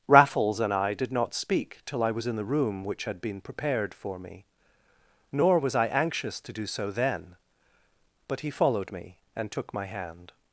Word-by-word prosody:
Raffles 140 -6 +9
and 105 -3 +1
I 100 +1 +2
did 130 +4 -3
not 120 -2 0
speak - - -1
till 115 - -2
I 115 - +3
was 115 +1 -4
in 120 - -1
the 105 - -3
room 110 -6 0
which 100 - -4
had 100 -5 -5
been 100 -4 -5
prepared 125 -6 -2
for 95 -2 -8
me. 90 +2 -14 0.9
Nor 175 +5 +6
was 135 -5 -1
I 115 - +5
anxious 160 +8 0
to - - -12
do 110 -1 -6
so 100 +1 -3
then. 120 -6 -1 0.9
But - - -3
he 150 - -4
followed 110 -8 +1
me 90 -1 -11 0.2
and - - -4
took - - -6
my 100 -1 -3
hand. 90 -3 -9
105 Hz, 195 wpm, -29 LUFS, 95-130 Hz, 0.9 s, Raffles